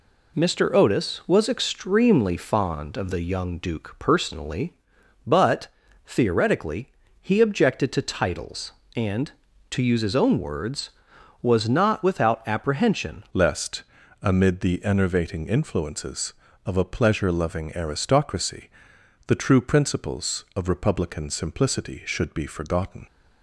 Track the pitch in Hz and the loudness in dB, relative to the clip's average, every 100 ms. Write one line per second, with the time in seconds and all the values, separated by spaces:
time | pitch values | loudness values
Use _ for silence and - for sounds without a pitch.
0 | _ _ _ - 175 - 175 196 143 113 | _ _ _ 0 0 2 2 6 4 4
1 | - - - 190 220 233 - - 190 208 | -2 -10 2 2 4 -2 -4 -6 0 4
2 | 240 170 95 87 - 110 92 78 76 - | 6 6 4 -2 0 0 0 -2 -6 -8
3 | 95 92 85 92 90 85 92 78 - - | -4 -4 -2 -2 -2 -4 -6 -6 -10 -4
4 | - 170 - 78 73 80 170 _ _ _ | 2 2 0 -8 -8 -6 -6 _ _ _
5 | _ _ - 165 131 143 - _ _ _ | _ _ 0 4 4 2 -6 _ _ _
6 | - - 107 87 214 190 80 85 135 _ | -6 0 2 2 0 0 -4 -8 -10 _
7 | _ _ - 196 226 196 - - 139 - | _ _ 0 4 4 4 2 4 -2 -2
8 | - - 101 85 57 - - _ _ - | -4 -4 -2 -2 -8 -12 -14 _ _ -6
9 | 110 104 151 - _ _ _ - 123 117 | -4 -2 -6 -10 _ _ _ -2 2 2
10 | 107 120 247 156 73 73 104 143 - _ | 2 2 2 2 -2 -6 -6 -8 -12 _
11 | _ - - _ 123 113 113 139 208 214 | _ -20 -20 _ 2 4 4 2 2 2
12 | 185 - 113 113 - 107 - 139 233 175 | -2 2 2 2 -2 -4 -2 0 0 0
13 | 80 - - 92 82 69 - - _ _ | -6 -12 -6 2 2 2 -10 -10 _ _
14 | _ _ 104 92 95 90 95 87 104 98 | _ _ 2 4 4 2 0 0 0 2
15 | 95 90 82 80 78 117 151 95 76 76 | 2 2 -2 -6 -2 -2 0 -4 -4 -8
16 | 67 - - _ _ _ - 92 90 - | -10 -8 -10 _ _ _ -4 -2 -2 2
17 | 110 104 98 85 82 82 78 87 80 73 | 2 4 0 0 -2 -4 -8 -6 -6 -6
18 | - 135 147 92 - - - _ - _ | 2 2 2 -6 -6 -8 -20 _ -20 _
19 | _ _ - 120 - 135 - 147 143 - | _ _ -4 -2 4 2 4 0 0 -4
20 | - 64 - - - - 90 87 107 92 | -8 -8 -8 -10 -8 -6 -4 0 0 0
21 | 85 - 76 - 82 - 135 - - 65 | -4 -6 -8 -6 -8 -2 -2 -2 -8 -14
22 | - - 80 - 71 - 78 87 95 - | -10 -4 -4 -4 -8 -8 -2 -2 -2 -12
23 | - _ _ _ | -20 _ _ _